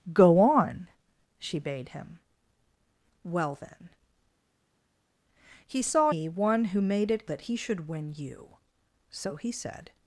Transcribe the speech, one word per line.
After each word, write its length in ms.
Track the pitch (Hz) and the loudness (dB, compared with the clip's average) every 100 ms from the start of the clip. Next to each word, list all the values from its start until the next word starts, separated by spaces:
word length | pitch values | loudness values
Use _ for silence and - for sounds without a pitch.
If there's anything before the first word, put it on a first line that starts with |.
| 180 | 2
"Go 280 | 160 180 170 | 8 8 8
on," 480 | 226 294 175 - 180 _ _ _ _ _ | 6 4 2 -6 -16 _ _ _ _ _
she 220 | - 160 | -10 -8
bade 300 | 143 135 123 | -8 -10 -12
him. 320 | - - 170 _ _ _ _ _ _ _ _ _ _ | -14 -16 -20 _ _ _ _ _ _ _ _ _ _
"Well, 300 | 175 170 151 | -6 -4 -4
then: 380 | 139 - - 175 _ _ _ _ _ _ _ _ _ _ _ _ _ _ _ - - _ | -6 -16 -20 -20 _ _ _ _ _ _ _ _ _ _ _ _ _ _ _ -20 -20 _
he 160 | 262 | -4
saw 280 | 247 320 302 | 0 2 4
me 200 | 170 160 | 2 -4
one 440 | 175 208 226 220 | -2 0 2 0
who 80 | 202 | 0
made 300 | 196 202 208 | 0 0 0
it 120 | 220 | -2
that 180 | - 147 | -4 -10
he 140 | - 233 | -6 -6
should 320 | - 196 156 | -4 -6 -6
win 260 | 160 151 | -8 -10
you 440 | 151 139 - - - _ _ _ _ _ | -10 -12 -14 -20 -20 _ _ _ _ _
so 280 | - 190 151 | -10 -10 -6
he 120 | 233 | -8
said. 400 | 233 - - 170 _ | -8 -12 -12 -20 _